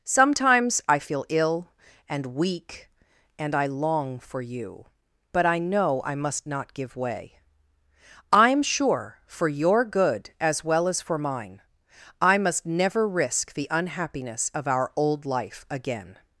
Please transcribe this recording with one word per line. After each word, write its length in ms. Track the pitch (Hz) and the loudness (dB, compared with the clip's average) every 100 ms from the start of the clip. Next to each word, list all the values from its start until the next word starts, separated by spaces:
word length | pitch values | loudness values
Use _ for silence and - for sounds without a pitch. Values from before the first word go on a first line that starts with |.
Sometimes 760 | - - 269 285 262 247 240 - - | 0 4 4 4 4 4 4 -2 0
I 120 | 147 | 0
feel 260 | - 143 - | 0 -6 0
ill 400 | 160 160 165 175 _ - _ - | 0 2 0 -6 _ -20 _ -8
and 260 | 143 131 | -8 -6
weak 540 | 127 180 170 - - - _ _ _ _ - | -2 -2 -2 -12 -20 -20 _ _ _ _ -8
and 160 | 151 | -4
I 140 | 143 143 | -2 -2
long 520 | 139 156 160 135 127 | -2 -2 -2 -4 -10
for 220 | - 135 | -10 -10
you, 440 | 117 123 98 90 - _ _ _ _ | -8 -10 -10 -14 -20 _ _ _ _
but 140 | 175 | 0
I 140 | 170 170 | 2 2
know 420 | 170 202 180 131 | 0 0 2 0
I 120 | - | -4
must 300 | 143 147 - | -4 -4 -4
not 280 | 151 143 - | -6 -8 -8
give 220 | - 127 | -10 -10
way. 440 | 127 123 101 - _ _ _ _ _ _ _ - - _ | -6 -6 -6 -10 _ _ _ _ _ _ _ -20 -20 _
I'm 300 | 196 233 277 | 6 8 4
sure, 560 | 285 - 269 135 104 - | 0 0 2 0 -2 -16
for 220 | _ - 165 | _ -2 -2
your 380 | 143 165 220 | 2 4 4
good 460 | 233 196 175 107 - _ | 2 2 2 0 -6 _
as 240 | 160 151 | 0 0
well 240 | 160 160 175 | 0 2 2
as 140 | 175 | -2
for 160 | - 160 | -4 -2
mine, 440 | 147 131 101 95 _ _ _ - - _ | -2 -6 -10 -16 _ _ _ -20 -20 _
I 160 | 180 202 | 4 4
must 280 | 190 - | 2 -2
never 420 | 165 165 190 226 214 | -4 0 0 0 0
risk 460 | 180 139 - - | 0 0 -2 -6
the 140 | - 143 | -8 -4
unhappiness 800 | 160 180 156 165 139 127 117 - | -2 -2 -6 -6 -6 -8 -6 -4
of 140 | 151 139 | -4 0
our 240 | 131 131 | 0 0
old 300 | - 151 151 | 0 0 0
life 400 | 143 127 110 - - | -2 -4 -4 -12 -10
again. 480 | 139 131 113 90 92 _ _ | -8 -6 -6 -10 -20 _ _